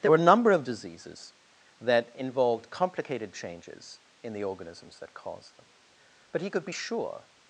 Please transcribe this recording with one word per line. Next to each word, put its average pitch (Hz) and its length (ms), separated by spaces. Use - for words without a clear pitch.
There 151 100
were 151 60
a 160 40
number 208 320
of 165 140
diseases 85 680
that 117 340
involved 123 560
complicated 139 600
changes - 680
in 120 100
the 104 120
organisms 92 560
that - 140
caused - 420
them. - 100
But 160 100
he 196 80
could 175 140
be 180 80
sure. - 560